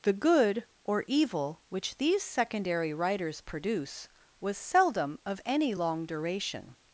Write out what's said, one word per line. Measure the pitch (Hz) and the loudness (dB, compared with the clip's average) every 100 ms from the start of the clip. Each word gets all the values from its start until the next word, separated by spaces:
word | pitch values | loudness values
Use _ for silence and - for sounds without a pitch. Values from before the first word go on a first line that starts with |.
The | 208 | 0
good | 196 302 330 214 208 - _ | 2 4 6 4 2 -6 _
or | - 208 - | -2 -2 2
evil | 277 294 165 143 160 _ | 2 2 0 -2 -6 _
which | 185 - - | -6 -6 -2
these | 285 381 | 0 2
secondary | - - 226 214 180 170 160 | 0 -2 0 -2 -2 0 -2
writers | 151 175 202 165 151 | -2 -2 0 -4 -6
produce | - 160 185 214 139 - - _ _ _ | -10 -6 -2 -2 -4 -12 -16 _ _ _
was | 190 202 | -6 -6
seldom | - 359 370 202 143 151 | 2 4 4 2 -2 -4
of | - 196 | -8 -8
any | - 285 294 | -2 0 0
long | 190 170 160 160 | 0 -2 -2 -4
duration. | 160 165 190 - 113 95 - _ | -4 -4 -4 -6 -8 -14 -20 _